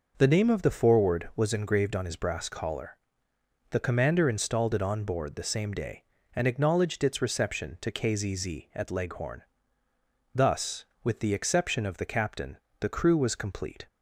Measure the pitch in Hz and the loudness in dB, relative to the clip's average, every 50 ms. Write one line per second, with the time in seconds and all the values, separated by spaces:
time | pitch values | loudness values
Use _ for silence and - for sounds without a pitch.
0 | _ _ _ - 139 135 151 185 220 233 233 196 - 147 - - - 117 117 113 | _ _ _ 4 6 6 6 6 6 4 2 4 2 0 0 4 6 6 8 8
1 | 101 92 85 85 - - - - 110 107 113 104 104 101 107 101 101 101 - 95 | 6 4 2 0 -4 -8 -2 -2 -2 0 0 -4 -2 0 2 2 2 0 -2 -4
2 | 92 87 80 - - 87 82 82 - - - - - 80 78 67 - - - _ | -4 -6 -6 -4 -4 -4 -4 -4 -8 -10 -8 -6 -6 -4 -4 -6 -8 -12 -16 _
3 | _ _ _ _ _ _ _ _ _ _ _ _ _ _ - 123 - - 120 120 | _ _ _ _ _ _ _ _ _ _ _ _ _ _ -4 -2 0 0 2 2
4 | 123 147 165 180 170 139 110 107 - - - 113 117 113 110 101 95 95 107 107 | 2 2 4 4 2 2 0 -2 -2 -2 0 0 0 0 0 0 0 -2 -2 -2
5 | 104 107 90 85 78 71 - - 87 - - 110 107 104 98 85 76 58 - - | -4 -4 -4 -4 -6 -6 -8 -8 -6 -6 -4 -4 -4 -4 -4 -6 -6 -8 -10 -14
6 | _ _ _ _ _ _ _ 127 123 127 120 135 147 151 165 180 180 160 - - | _ _ _ _ _ _ _ 0 0 0 2 2 2 2 4 2 2 0 0 0
7 | 143 135 - - 131 117 - - 113 101 - - - 69 - - - 113 - - | 0 0 2 0 -2 -2 0 -2 -2 -2 -2 -8 -8 -8 -12 -8 -8 -6 -6 -2
8 | - 113 107 101 104 101 95 90 92 92 80 65 - _ _ - 104 - 90 92 | -2 0 0 0 -2 -4 -4 -4 -4 -6 -6 -8 -10 _ _ -8 -6 -4 -4 -4
9 | 92 85 - - 76 65 60 - - _ _ _ _ _ _ _ _ _ _ _ | -4 -6 -8 -10 -10 -10 -10 -14 -16 _ _ _ _ _ _ _ _ _ _ _
10 | _ _ _ _ _ _ _ 123 135 117 78 - - - - - - _ _ _ | _ _ _ _ _ _ _ 2 4 4 2 0 -4 -8 -8 -10 -16 _ _ _
11 | - 120 110 - - 104 101 98 - - - 175 170 - - 127 107 98 87 - | -4 -4 -2 0 0 0 0 0 0 0 0 0 0 0 -2 -2 -2 -4 -4 -6
12 | - - - 117 107 107 - - 71 65 - - _ _ _ _ - 104 - - | -8 -4 -2 -2 -2 -2 -4 -8 -10 -10 -10 -18 _ _ _ _ -4 -4 -2 2
13 | - 170 170 156 131 113 - - - 101 - - - - - - - _ _ _ | 4 4 4 4 2 0 -2 -4 -6 -8 -6 -6 -8 -8 -8 -14 -18 _ _ _